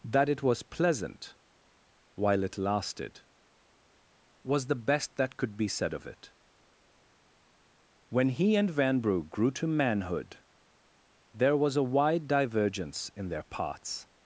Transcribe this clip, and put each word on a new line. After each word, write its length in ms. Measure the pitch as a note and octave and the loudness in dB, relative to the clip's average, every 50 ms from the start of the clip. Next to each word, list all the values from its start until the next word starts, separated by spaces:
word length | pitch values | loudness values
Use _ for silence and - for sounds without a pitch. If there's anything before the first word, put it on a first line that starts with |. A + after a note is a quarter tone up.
| - | -6
That 260 | A#2+ G#2+ C#3 C#3+ C#3+ | 2 2 2 4 2
it 120 | D3 - C#3 | 0 2 2
was 200 | C3 A#2+ - - | 2 2 2 -2
pleasant 720 | _ - - E3+ F3 D#3 A2 F2+ B1+ - - - - - _ _ _ _ _ _ _ _ _ _ _ _ _ _ _ _ | _ -2 0 2 2 2 0 -4 -8 -8 -12 -18 -18 -18 _ _ _ _ _ _ _ _ _ _ _ _ _ _ _ _
while 280 | - G#2 G2+ G2+ G2+ F#2+ | 0 2 2 2 2 0
it 140 | F#2+ - | -2 -4
lasted 640 | G2+ F#2+ G2 G#2 G#2 G2 - - - - G#1+ _ - _ _ _ _ _ _ _ _ _ _ _ _ _ _ _ _ _ _ _ _ _ _ _ _ _ | -4 -2 0 0 -2 -2 -6 -8 -10 -10 -10 _ -18 _ _ _ _ _ _ _ _ _ _ _ _ _ _ _ _ _ _ _ _ _ _ _ _ _
was 240 | B2+ C#3 D3 C3 | -2 -2 -2 0
the 80 | B2 C#3+ | -2 -4
best 400 | B2 A2 C#3 C#3+ D3 - - _ | -2 2 0 0 0 0 -6 _
that 200 | - C3 C3 - | -2 -2 -2 0
could 180 | - C3+ A2+ G2+ | -4 -4 -4 0
be 120 | G#2 A2 | -2 -2
said 260 | G2 - - F#2+ E2 D#2 | -2 0 -2 -2 -2 -2
of 140 | D2 C2+ | -6 -8
it. 240 | B1+ - _ - - _ _ _ _ _ _ _ _ _ _ _ _ _ _ _ _ _ _ _ _ _ _ _ _ _ _ _ _ _ _ _ _ _ _ _ _ | -12 -16 _ -20 -20 _ _ _ _ _ _ _ _ _ _ _ _ _ _ _ _ _ _ _ _ _ _ _ _ _ _ _ _ _ _ _ _ _ _ _ _
When 200 | A2+ B2 C3 C3 | 0 2 2 2
he 260 | B2+ C3 F3+ G#3+ G#3+ | 2 2 2 2 4
and 140 | G3+ G#3 F#3+ | 2 2 0
Vanbrugh 600 | D#3+ C#3+ C3+ C3 C3 B2+ A2+ G#2+ F#2+ F2 D2+ D#2 | 0 2 2 2 2 2 2 2 2 0 -2 -4
grew 220 | - G#2 A2 C3 | -2 0 0 0
to 160 | C3 - - | 0 0 -2
manhood 680 | D#3+ D#3 D3+ C#3 B2 G#2+ G2+ F2+ F2 F2 D2+ C2 - - - _ _ _ _ _ _ _ _ _ _ _ _ _ _ _ _ _ _ - | 0 0 2 2 2 0 0 -2 -2 -4 -6 -6 -10 -16 -20 _ _ _ _ _ _ _ _ _ _ _ _ _ _ _ _ _ _ -2
there 220 | G#2+ B2 C#3 D3 | 2 4 4 4
was 220 | C#3+ D3 D3 C3 | 4 2 2 2
a 60 | D3 C3+ | 0 0
wide 440 | B2 B2+ C#3 C#3+ D3+ E3 E3+ D3+ | 2 2 2 4 4 2 0 0
divergence 840 | C#3 C#3+ C#3+ C#3 A#2+ A2 A2 G#2 G#2 G2 G2+ E2+ D2 - - - - _ | 2 2 2 2 2 2 2 2 2 0 -2 -6 -6 -8 -10 -12 -12 _
in 140 | G#2 G2 F2+ | -8 -6 -4
their 140 | E2 D2+ - | -6 -6 -8
paths. 640 | _ - - F2+ D2 C#2+ - - - - - - _ _ _ _ | _ -6 -6 -6 -6 -6 -8 -10 -10 -10 -10 -12 _ _ _ _